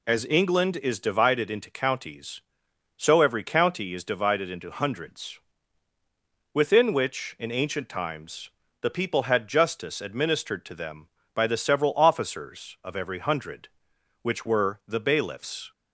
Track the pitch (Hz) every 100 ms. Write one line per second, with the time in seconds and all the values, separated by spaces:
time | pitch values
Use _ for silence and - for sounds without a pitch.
0 | - 117 123 156 190 180 185 175 135 110
1 | 110 101 123 123 101 107 - - 135 127
2 | - 73 - - _ _ _ _ _ _
3 | - 165 143 113 - 160 175 175 95 90
4 | 85 92 101 104 92 90 87 - 143 98
5 | 78 - - - _ _ _ _ _ _
6 | _ _ _ _ _ 143 151 214 247 143
7 | 131 - - - 117 120 147 151 123 92
8 | 85 80 78 - - _ _ _ 120 -
9 | 185 147 131 123 110 147 160 - 85 -
10 | 98 110 160 151 - 95 - 82 80 78
11 | 78 _ _ - 113 117 - 143 143 -
12 | 160 - - - 69 - - - 92 95
13 | 90 92 139 151 87 71 - _ _ _
14 | _ _ 117 113 113 110 98 101 - 110
15 | 113 151 98 64 - - - _ _